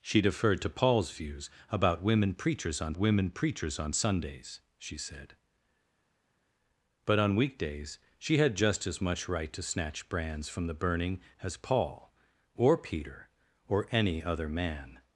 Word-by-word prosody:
She 110 - +4
deferred 100 -1 +3
to - - -1
Paul's 125 -7 +3
views 70 -2 -9 0.2
about 90 -3 +2
women 105 -2 +4
preachers 90 - -2
on 80 -1 -4
women 100 -2 +3
preachers 90 - -3
on 75 -1 -4
Sundays, 75 - -1 0.2
she - - -10
said; - - -10 1.7
but 105 0 +4
on 100 -1 +4
weekdays 75 - -2 0.2
she 155 - +2
had 150 -8 +5
just 105 -2 +3
as 90 - -4
much 90 -2 -2
right 80 -3 -3
to - - -8
snatch - - -4
brands 80 -3 -4
from 90 +1 -4
the 85 - -4
burning 90 +2 -1 0.2
as - - -5
Paul, - - -1 0.4
or - - +6
Peter, - - -9 0.4
or 100 +2 +1
any 100 -9 +2
other 80 -2 -3
man. 80 -4 -5
90 Hz, 150 wpm, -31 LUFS, 80-105 Hz, 1.7 s, or